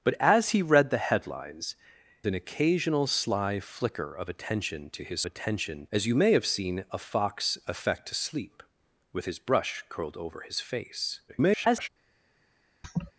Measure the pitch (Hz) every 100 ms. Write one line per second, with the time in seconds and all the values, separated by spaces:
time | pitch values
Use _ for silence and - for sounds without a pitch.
0 | - - 139 220 220 208 165 147 135 123
1 | - 107 87 69 71 78 - - - -
2 | _ _ 104 92 - - 156 175 170 151
3 | 139 - - 101 98 101 - - 117 -
4 | 73 73 92 - - 107 - 76 71 -
5 | 73 85 85 - - 107 - 73 73 107
6 | 107 120 208 160 - - 92 92 - 90
7 | - 110 101 - - - - - - 87
8 | - - - 151 98 - - _ _ _
9 | _ 90 92 85 - 127 - - - -
10 | 78 87 85 80 - - - 123 - -
11 | - - _ - 165 214 226 240 - _
12 | _ _ _ _ _ _ _ _ - -
13 | -